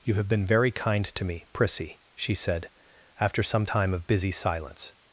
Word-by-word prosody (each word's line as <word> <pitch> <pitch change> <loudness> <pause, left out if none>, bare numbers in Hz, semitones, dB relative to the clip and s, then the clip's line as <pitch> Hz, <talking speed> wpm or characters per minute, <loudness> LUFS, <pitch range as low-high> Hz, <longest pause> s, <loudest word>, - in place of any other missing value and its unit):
"You 115 - 0
have 105 0 -1
been 105 -2 +1
very 115 +6 +4
kind 105 -2 -1
to 95 - -6
me, 85 -2 -7
Prissy," - - +1 0.2
she - - -2
said, 85 -1 +1 0.5
after - - +1
some 110 -2 +2
time 100 -3 0
of 85 -1 -5
busy 95 -2 +2
silence. 80 -5 -1
100 Hz, 185 wpm, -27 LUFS, 90-105 Hz, 0.5 s, very